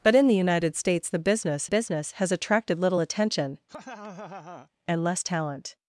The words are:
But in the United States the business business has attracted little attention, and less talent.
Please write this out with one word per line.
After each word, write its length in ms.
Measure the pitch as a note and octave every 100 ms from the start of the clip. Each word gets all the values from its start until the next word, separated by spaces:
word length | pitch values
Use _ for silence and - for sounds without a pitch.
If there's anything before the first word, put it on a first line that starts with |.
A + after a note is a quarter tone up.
But 120 | A3+
in 120 | B3 C#4
the 80 |
United 400 | G3+ F3+ E3+ E3+
States 340 | - - F3 -
the 100 | E3+
business 500 | E3+ G#3+ E3+ C#3+ -
business 480 | G#3 A3+ D#3 D3+
has 180 | - F#3
attracted 480 | F3+ - G#3+ - E3+
little 220 | F3+ F3
attention, 600 | D#3+ - E3 - C#3 C#3 _ - - G#3+ G#3 F3+ F#3+ F#3+ D#3+ E3 B2+ _ -
and 160 | E3+
less 180 | E3+ F3+
talent. 540 | - E3+ D3+ C#3 - - _